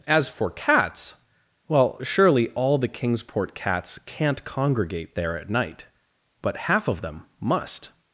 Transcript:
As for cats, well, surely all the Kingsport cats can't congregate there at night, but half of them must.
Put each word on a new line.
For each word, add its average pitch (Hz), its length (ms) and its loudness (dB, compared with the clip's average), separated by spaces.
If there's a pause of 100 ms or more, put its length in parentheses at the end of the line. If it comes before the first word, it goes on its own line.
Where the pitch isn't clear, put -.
As 143 220 4
for 101 200 -4
cats, - 720 0 (460)
well, 135 360 2
surely 135 480 4
all 135 280 2
the 127 100 0
Kingsport 113 680 -2
cats - 460 -4
can't - 440 -4
congregate 107 720 -2
there 85 240 -2
at 90 120 -12
night, 104 380 -4 (540)
but 101 160 -4
half 202 300 0
of 87 140 -2
them 78 240 -10 (140)
must. - 520 -4 (220)